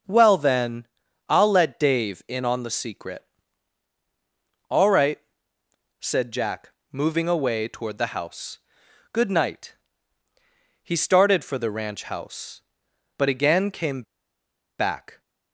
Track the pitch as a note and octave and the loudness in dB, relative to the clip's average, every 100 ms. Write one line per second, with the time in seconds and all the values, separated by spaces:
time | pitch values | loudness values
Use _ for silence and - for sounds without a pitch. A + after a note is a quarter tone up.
0 | - G#3+ A3 F#3 C#3+ B2+ A#2+ A#2 A#2+ _ | 2 6 6 6 2 2 -2 -6 -12 _
1 | _ _ - D#3 G#3+ F#3+ D#3+ - C#3+ B2+ | _ _ 0 2 4 4 2 2 2 2
2 | G#2+ F#2 - B2+ B2+ B2 A#2+ - A#2 G2+ | 0 -6 -8 -4 -2 -2 -4 -8 -8 -10
3 | F#2 F2+ _ _ _ _ _ _ _ _ | -12 -12 _ _ _ _ _ _ _ _
4 | _ _ _ _ _ _ _ C3+ G3+ F#3 | _ _ _ _ _ _ _ 2 4 4
5 | C#3+ D3+ _ _ _ _ _ _ _ _ | 2 -2 _ _ _ _ _ _ _ _
6 | - C3+ B2 A#2 A2 F#2 - _ _ C3 | -4 -2 -2 -4 -4 -6 -12 _ _ -4
7 | D#3 D#3 E3 E3+ C3 A2+ A2 - A2 G#2 | -2 -2 -2 0 0 -2 -6 -6 -8 -4
8 | A#2 F#2+ E2+ - - - _ _ _ _ | -6 -4 -8 -12 -16 -16 _ _ _ _
9 | _ - A3 F#3 A#2+ - - _ _ _ | _ -2 0 0 -2 -6 -20 _ _ _
10 | _ _ _ _ _ _ _ _ _ E3+ | _ _ _ _ _ _ _ _ _ -6
11 | - F#3 G3 F#3 - C3 A2 G#2+ G#2+ G#2 | 2 4 4 2 -2 -6 -4 -4 -8 -8
12 | - F2+ - - - - _ _ _ _ | -10 -10 -10 -14 -16 -18 _ _ _ _
13 | _ - C#3 B2+ C#3+ F3 G3+ - D#3 C3+ | _ -2 -2 2 2 2 0 -4 -6 -6
14 | A#2 _ _ _ _ _ _ - G2+ D2 | -12 _ _ _ _ _ _ -4 -4 -4
15 | - - _ _ _ | -14 -20 _ _ _